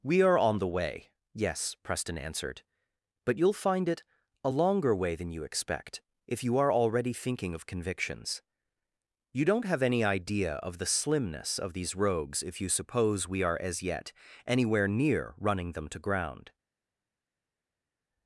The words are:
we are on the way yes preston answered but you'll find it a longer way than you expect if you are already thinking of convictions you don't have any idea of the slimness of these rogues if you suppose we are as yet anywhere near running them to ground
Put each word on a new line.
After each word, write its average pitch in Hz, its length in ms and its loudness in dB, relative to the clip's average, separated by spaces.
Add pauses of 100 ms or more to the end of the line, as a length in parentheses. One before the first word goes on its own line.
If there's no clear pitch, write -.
we 175 200 4
are 180 140 6
on 107 200 4
the 95 100 0
way 85 440 -4 (200)
yes 101 440 -2
preston - 420 -4
answered 71 460 -8 (600)
but 123 140 0
you'll 185 240 2
find 185 260 0
it 170 140 -2 (440)
a 139 40 2
longer 151 480 4
way 90 220 2
than 85 160 -6
you 80 120 -6
expect - 580 -6 (260)
if 120 160 -4
you 120 140 2
are 139 120 4
already 120 440 2
thinking 110 400 -4
of 80 120 -10
convictions 85 760 -6 (920)
you 139 140 0
don't 196 200 2
have 165 160 0
any 123 220 4
idea 98 520 0
of 87 220 -8
the 90 80 -4
slimness 107 720 -2
of 92 140 -4
these 87 240 -6
rogues 87 460 0
if 85 180 -8
you 95 80 -2
suppose 101 600 0
we 95 140 -2
are 85 200 2
as 90 200 -4
yet 87 300 -6 (340)
anywhere 110 420 4
near 101 500 0
running 92 340 -2
them 78 180 -6
to 90 100 -12
ground 82 520 -4 (1700)